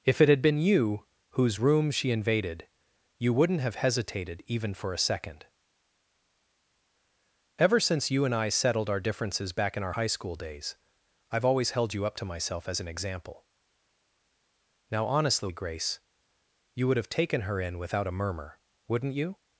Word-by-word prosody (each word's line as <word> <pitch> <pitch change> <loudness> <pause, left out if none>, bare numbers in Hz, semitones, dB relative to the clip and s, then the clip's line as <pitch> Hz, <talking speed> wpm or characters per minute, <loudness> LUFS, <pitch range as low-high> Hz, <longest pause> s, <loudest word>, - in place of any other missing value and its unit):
If 130 - +3
it 155 -2 +9
had 145 -3 +7
been 150 +1 +5
you 140 - +3 0.3
whose 120 -5 +2
room 150 +4 +4
she 130 -2 +1
invaded 110 -7 -1 0.5
you 120 0 +3
wouldn't 165 +6 +4
have 125 -5 -2
hesitated 105 -9 -2
even 115 -4 -3
for 95 -2 -6
a - - +2
second. - - -2 2.1
Ever 180 +9 +6
since 165 - +2
you 135 +1 +2
and 130 -3 +1
I 110 -1 0
settled 110 -1 +2
our 100 -2 -1
differences 100 -3 -3
back 100 +2 -1
in 105 - -4
our 90 - -4
high 110 +2 0
school 85 - -5
days 75 -2 -8 0.6
I've 115 +2 -1
always 130 -2 +3
held 115 -4 -1
you 100 0 -2
up 105 - -4
to - - -6
myself 85 -1 -5
as 90 -1 -2
an 85 - -9
example. 90 +1 -8 1.5
Now, 110 0 0
honestly, 130 -9 +2
Grace, 80 -1 -4 0.8
you 125 +1 0
would 130 -1 +3
have 115 - -3
taken 160 -5 0
her 100 -1 -3
in 90 -1 -5
without 100 +3 -2
a 95 - -4
murmur, 90 -6 -6 0.3
wouldn't 130 +4 -2
you?" 170 +8 -3
110 Hz, 170 wpm, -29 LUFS, 95-130 Hz, 2.1 s, it